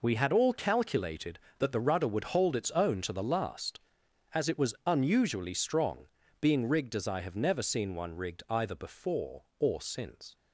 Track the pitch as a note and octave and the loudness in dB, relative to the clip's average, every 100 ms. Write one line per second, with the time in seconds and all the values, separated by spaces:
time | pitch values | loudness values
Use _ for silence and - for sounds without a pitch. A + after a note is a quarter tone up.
0 | A#2+ A2 C#3 G3 B3+ A#3+ - A3+ A#3 A#2 | 2 2 4 6 4 2 0 2 2 0
1 | F2 D#2+ F2 E2+ - _ C#3 B2 B2 E3 | -2 -6 -10 -12 -20 _ -2 0 2 2
2 | B2 G#2 - F3 F#3 B2 - E3 G3 G2 | 2 0 0 2 2 0 0 2 2 0
3 | - F#2 G#2+ F3 D#3 - - - _ _ | -4 -4 -2 -2 -4 -6 -12 -12 _ _
4 | _ _ _ D#3+ D3+ D3 B2+ - - D#3 | _ _ _ -2 -2 2 0 0 0 2
5 | C3+ A3+ A3+ G2+ F2+ F2+ - D#3 C3 B1+ | 4 4 2 0 -4 -4 0 0 0 -4
6 | - _ _ _ D3+ D3 A#2 D#3 B2+ G#2+ | -16 _ _ _ 2 4 4 0 0 -4
7 | G#2 F#2+ F2+ F#2 D3+ E3 - A#2+ G2 F2 | -2 -4 -4 0 0 0 0 -2 -2 -4
8 | E2+ E2 F2+ F#2 - A2+ G#2+ F2 E2+ - | -6 -4 -6 -8 -4 -2 -2 -6 -10 -8
9 | F#3 D#3 D2 C2+ _ _ C#3+ D#2+ - - | -4 -4 -4 -10 _ _ 0 0 -6 -8
10 | A2 - - - _ | -10 -12 -20 -20 _